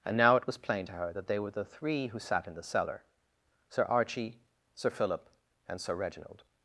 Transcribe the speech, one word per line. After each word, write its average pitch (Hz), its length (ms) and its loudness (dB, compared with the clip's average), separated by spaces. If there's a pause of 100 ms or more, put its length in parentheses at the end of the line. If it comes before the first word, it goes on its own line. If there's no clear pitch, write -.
And 101 120 0
now 120 180 10
it 123 120 2
was 127 100 -4
plain 98 300 -2
to 92 80 -10
her 87 200 -4
that 92 160 -8
they 104 120 0
were 104 120 -4
the 101 140 -4
three 147 420 -4
who 113 120 -8
sat 92 280 -2
in 82 80 -12
the 85 80 -10
cellar - 400 -2 (680)
Sir 120 140 0
Archie, 117 540 0 (360)
Sir - 160 0
Philip, 92 380 -2 (400)
and 90 120 -8
Sir - 160 -4
Reginald. 87 480 -8 (200)